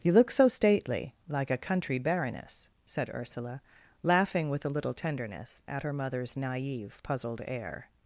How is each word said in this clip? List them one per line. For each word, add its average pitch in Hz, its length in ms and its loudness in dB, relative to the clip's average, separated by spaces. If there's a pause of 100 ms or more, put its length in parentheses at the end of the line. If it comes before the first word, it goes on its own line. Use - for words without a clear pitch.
"You 175 80 4
look 240 200 8
so 262 160 8
stately, 208 680 2 (140)
like 139 220 -2
a 127 80 0
country 170 400 -2
Baroness," 143 720 -4 (160)
said 127 280 -2
Ursula, 120 480 -8 (400)
laughing 175 480 2
with 143 140 -2
a 143 60 -2
little 143 240 -2
tenderness 120 720 -6
at 139 160 -6
her 147 80 -4
mother's 131 460 -4
naive 131 640 -4
puzzled 120 460 -4
air. 110 420 -8 (160)